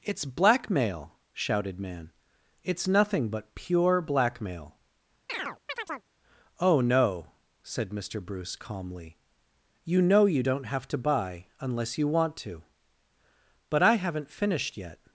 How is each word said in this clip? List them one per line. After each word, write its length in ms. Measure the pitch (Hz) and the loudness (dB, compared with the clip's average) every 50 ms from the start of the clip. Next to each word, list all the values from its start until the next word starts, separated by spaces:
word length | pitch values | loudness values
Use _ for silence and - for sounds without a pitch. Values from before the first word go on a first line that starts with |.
| _ | _
"It's 220 | - 196 - - | -6 -6 -6 -8
blackmail!" 920 | 139 123 - 180 208 240 254 - - 196 147 123 104 90 80 73 78 _ _ _ _ | -8 -2 4 6 6 6 4 2 0 2 2 2 2 0 -4 -8 -12 _ _ _ _
shouted 480 | _ - - - 113 104 98 98 90 90 | _ -8 -2 0 0 0 0 -2 -6 -6
man. 320 | 98 92 90 85 82 82 _ _ _ _ _ _ _ _ _ _ _ | -8 -8 -8 -10 -12 -14 _ _ _ _ _ _ _ _ _ _ _
"It's 240 | 190 175 - - | -4 -4 -2 0
nothing 420 | 185 190 202 208 208 - 165 120 107 | 2 4 4 4 4 2 0 0 0
but 240 | 104 107 - _ _ | -2 -6 -8 _ _
pure 480 | - - - 175 175 175 180 180 180 | -18 -4 0 2 4 4 4 2 2
blackmail." 800 | 165 143 143 139 123 120 - - 110 92 87 85 76 73 _ _ _ _ _ _ _ _ _ _ _ - 466 453 330 262 185 - _ - 539 - 427 - 302 233 _ _ _ _ _ _ _ _ _ _ _ - | 0 0 2 2 2 2 0 -4 -8 -6 -6 -8 -10 -14 _ _ _ _ _ _ _ _ _ _ _ -10 -8 -8 -8 -8 -10 -12 _ -12 -10 -10 -8 -8 -10 -12 _ _ _ _ _ _ _ _ _ _ _ 0
"Oh, 220 | 175 185 170 135 | 2 4 4 4
no," 500 | 123 120 123 131 127 104 92 87 80 - _ _ _ _ _ _ | 4 4 4 4 4 4 2 -4 -10 -14 _ _ _ _ _ _
said 300 | _ - - - 110 92 | _ -8 -4 -4 -4 -4
Mister 280 | 104 101 98 - - 107 | -4 -8 -8 -6 -8 -8
Bruce 360 | 90 90 101 92 90 - - | -6 -6 -8 -8 -6 -8 -10
calmly. 600 | - - - 107 95 90 90 90 90 85 78 - _ _ _ _ _ _ _ _ _ _ _ _ _ _ | -12 -10 -10 -8 -8 -8 -8 -10 -10 -12 -14 -18 _ _ _ _ _ _ _ _ _ _ _ _ _ _
"You 180 | 160 175 180 | 0 2 4
know 240 | 180 175 196 208 208 | 4 6 6 6 6
you 160 | 202 165 131 | 6 4 2
don't 280 | 123 135 131 143 131 | 2 2 0 -2 -2
have 200 | 104 135 135 - _ | -4 -6 -6 -4 _
to 80 | - | -6
buy 500 | 135 123 147 147 120 98 92 90 87 87 _ _ _ | -2 0 0 0 0 0 -4 -8 -10 -14 _ _ _
unless 380 | 135 131 123 117 117 113 - | -4 -4 -2 -2 -2 -4 -2
you 100 | - 147 | -2 0
want 300 | 147 151 165 165 160 147 | 0 2 0 0 0 -4
to. 260 | - - 110 87 82 - _ _ _ _ _ _ _ _ _ _ _ _ _ _ _ _ _ _ _ _ _ | -10 -10 -10 -10 -12 -14 _ _ _ _ _ _ _ _ _ _ _ _ _ _ _ _ _ _ _ _ _
But 100 | 151 151 | 2 4
I 140 | 175 202 240 | 6 6 4
haven't 340 | 202 180 180 151 151 147 - | 4 0 -2 -4 -4 -6 -8
finished 480 | - - 202 208 190 139 - - - | -6 -4 -2 0 0 -2 -4 -6 -8
yet. 220 | 107 90 85 - _ _ _ | -10 -12 -12 -12 _ _ _